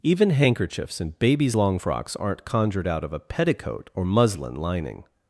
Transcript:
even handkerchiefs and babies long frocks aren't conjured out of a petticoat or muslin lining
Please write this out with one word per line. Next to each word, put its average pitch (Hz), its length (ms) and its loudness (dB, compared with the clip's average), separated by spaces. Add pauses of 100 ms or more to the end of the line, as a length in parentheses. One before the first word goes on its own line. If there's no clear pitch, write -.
even 185 280 4
handkerchiefs 123 680 0
and 80 200 -6
babies 131 360 2
long 101 260 2
frocks 67 400 -4
aren't - 280 -4
conjured 101 420 0
out 80 180 -2
of 76 100 -8
a 76 60 -6
petticoat - 720 -4
or 92 100 -2
muslin 92 520 2
lining 78 480 -6 (260)